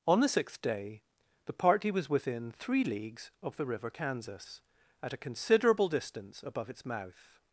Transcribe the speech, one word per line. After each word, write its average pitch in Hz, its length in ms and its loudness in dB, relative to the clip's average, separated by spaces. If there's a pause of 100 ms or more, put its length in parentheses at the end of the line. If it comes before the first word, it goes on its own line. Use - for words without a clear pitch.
On 180 120 8
the 269 100 4
sixth - 340 0
day 104 400 -4 (440)
the - 80 -8
party 208 380 4
was 175 180 -2
within 120 440 -2
three 262 320 0
leagues 110 460 -6 (120)
of 127 140 -6
the 151 80 -4
river 117 260 -4
Kansas, 120 680 -8 (420)
at 131 100 -6
a 131 40 -8
considerable 214 720 4
distance 120 560 -4
above 117 240 -6
its - 160 -14
mouth. 104 540 -10 (140)